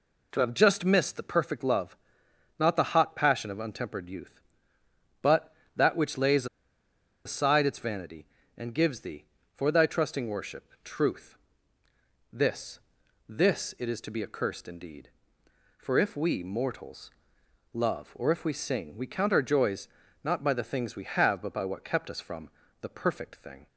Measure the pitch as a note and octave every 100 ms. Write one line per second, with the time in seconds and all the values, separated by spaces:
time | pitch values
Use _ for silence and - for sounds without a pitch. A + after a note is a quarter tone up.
0 | _ _ _ - A#2+ A#2+ G#3 - F3+ F#3+
1 | - - - F3 D#3 C3+ C3 A2 F2+ -
2 | _ _ _ _ _ _ D#3+ E3 C3+ E3
3 | D#3 - D3 B2+ G#2+ G2 A2 - A#2+ G2+
4 | F2+ F#2+ D2+ _ _ _ _ _ _ _
5 | _ _ C#3 D#3+ - _ _ - C#3 D#3+
6 | D3+ - C3+ C#3+ B2 _ _ _ _ _
7 | _ _ - - C#3+ D3+ C#3+ - A#2 G#2
8 | E2 D#2+ - _ _ - A#2 A2+ E3 A#2+
9 | F2+ D2 _ _ _ _ C#3 D#3+ D#3+ -
10 | D#3 C#3+ A#2+ G2+ - C#2 _ _ - -
11 | C#3+ - - _ _ _ _ _ _ _
12 | _ _ _ A#2+ C#3 - - - _ _
13 | _ _ - A2 F#3+ - - - A#2+ A#2
14 | - A2 G#2 - A#2 - - E2+ E2+ C#2+
15 | - _ _ _ _ _ _ _ - C3
16 | G#3 C#3+ E3+ A2+ F2 G#2+ C3 - C2+ C#2+
17 | - _ _ _ _ _ _ A#2 A#2 D#2+
18 | D2 - C3 E3+ D#3+ C#3 - B2 D#2 G#2
19 | B2+ - G3+ F3+ B2+ D3 A2+ F#2+ - _
20 | _ _ D3 F3 C#3+ A#2+ A2 C3 A#2 -
21 | F#2+ - C#3 G2 G2+ - F#2+ F#2+ - D#3+
22 | - - - E2 D#2 _ _ _ - -
23 | F3+ - - - C#2 C2+ -